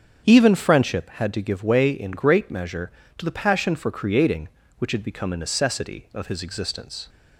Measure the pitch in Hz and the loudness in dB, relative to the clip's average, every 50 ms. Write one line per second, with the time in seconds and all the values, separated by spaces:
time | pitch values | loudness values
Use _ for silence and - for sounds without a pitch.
0 | _ _ _ _ _ 208 226 254 226 226 196 - - - 170 139 123 - - 90 | _ _ _ _ _ 8 8 10 10 8 4 4 4 4 4 4 4 2 -2 -6
1 | - - - - 113 104 - 107 98 107 101 92 107 107 117 127 135 139 139 - | -6 -8 -6 -4 -4 -4 -4 -4 -4 -4 -6 -4 0 2 2 4 4 2 -2 -4
2 | 104 95 92 - - 139 165 202 214 - - 92 87 85 - 85 87 - - - | -8 -10 -8 0 2 2 2 2 0 -4 -8 -8 -8 -6 -6 -8 -8 -10 -12 -20
3 | _ _ _ - - 165 - - - 208 196 185 - 196 165 - - 117 - - | _ _ _ -8 -8 -8 -8 -2 0 0 0 0 0 -4 -4 -2 -4 -6 -6 -4
4 | - 104 98 127 165 147 87 78 80 - _ _ _ _ _ _ 123 - - 110 | -4 0 2 2 2 2 0 -4 -6 -14 _ _ _ _ _ _ -6 -6 -4 -6
5 | 104 110 - - 107 92 90 85 80 - - - 143 127 - - - - 104 107 | -6 -8 -8 -6 -6 -6 -6 -6 -6 -6 -4 -2 -2 -2 -2 -6 -8 -10 -10 -16
6 | - _ - 107 98 - 101 90 90 85 - - 92 - - - - - - - | -18 _ -12 -12 -8 -8 -8 -10 -10 -12 -10 -8 -8 -8 -8 -10 -14 -14 -16 -16
7 | - - _ _ _ _ _ | -16 -16 _ _ _ _ _